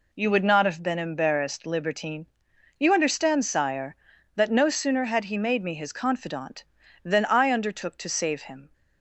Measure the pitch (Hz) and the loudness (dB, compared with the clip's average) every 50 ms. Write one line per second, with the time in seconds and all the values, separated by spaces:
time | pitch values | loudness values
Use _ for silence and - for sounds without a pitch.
0 | _ _ _ - 208 214 202 196 190 202 208 202 202 196 165 165 170 180 170 170 | _ _ _ -2 0 2 2 4 6 6 6 6 6 4 0 -2 -4 -4 -2 -2
1 | 170 165 160 151 160 156 151 147 143 139 - - - 160 165 165 151 160 147 - | -4 -6 -2 0 2 2 2 2 0 -2 -6 -10 -6 -4 -4 -2 -2 -4 -6 -6
2 | - 156 156 151 165 _ _ _ _ _ _ _ _ _ _ _ 285 320 392 359 | -8 -8 -8 -8 -12 _ _ _ _ _ _ _ _ _ _ _ 2 4 4 4
3 | 311 277 - - 320 311 311 285 240 - - 160 143 135 135 135 135 139 - _ | 2 0 0 0 0 2 2 2 0 0 0 0 0 0 -2 -4 -6 -8 -10 _
4 | _ _ _ _ _ _ _ 202 214 214 226 240 285 311 - - - 277 262 262 | _ _ _ _ _ _ _ 0 0 2 4 2 4 2 2 0 -2 0 0 0
5 | 254 226 226 226 208 190 214 208 208 233 254 240 180 180 160 151 156 143 - - | 0 0 -2 -2 -2 -2 -4 -2 0 0 -2 -2 -2 -6 -8 -8 -10 -10 -8 -4
6 | - 254 262 - - 156 - 135 131 - - - - _ _ _ _ - - _ | -2 -2 -2 -2 -4 -8 -8 -8 -10 -12 -16 -20 -20 _ _ _ _ -20 -20 _
7 | _ 175 190 208 208 - 214 240 262 269 254 226 214 214 202 - - 175 _ - | _ 2 2 2 4 4 4 4 4 4 2 0 0 -4 -6 -6 -8 -8 _ -8
8 | - 175 - - 175 156 151 139 - - 135 135 135 _ _ _ _ _ _ _ | -8 -6 -4 -2 -2 -2 -2 -4 -8 -16 -16 -18 -18 _ _ _ _ _ _ _